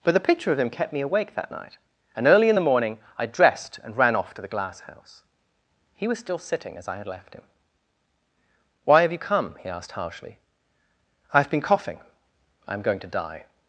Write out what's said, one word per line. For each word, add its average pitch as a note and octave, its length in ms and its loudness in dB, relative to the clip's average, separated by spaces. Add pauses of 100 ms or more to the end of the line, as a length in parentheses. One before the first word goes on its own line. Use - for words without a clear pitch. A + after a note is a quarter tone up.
But E3 100 2
the F#3 140 2
picture E4+ 240 0
of C#3 80 2
him B2 100 0
kept - 240 -4
me C#3+ 80 -2
awake F3+ 340 -2
that - 180 -6
night, - 260 -14 (380)
and A#2+ 120 2
early G#3 220 8
in A3 80 4
the G3 60 4
morning A#2+ 380 2 (180)
I A#2 100 -2
dressed - 560 2
and A2 140 -10
ran A#2+ 180 4
off G2 180 -2
to - 80 -14
the G2 80 -12
glass F#2+ 320 -6
house. - 420 -20 (720)
He - 120 -6
was A#3+ 120 -4
still F3+ 200 -8
sitting - 380 -8
as F#2 120 -12
I F#2 80 -8
had G2+ 100 -12
left F#2 260 -12
him. - 100 -20 (1400)
"Why D#3 200 6
have E3+ 100 0
you E3+ 60 -8
come?" C3 420 -2
he - 80 -10
asked, F2 240 -10
harshly. - 440 -10 (960)
"I D3 40 4
have C#3+ 120 2
been D3+ 120 -2
coughing. E3 400 -2 (680)
I G2 60 -6
am G2+ 80 -6
going G2+ 180 -2
to F2+ 140 -14
die." D#2+ 320 -8 (240)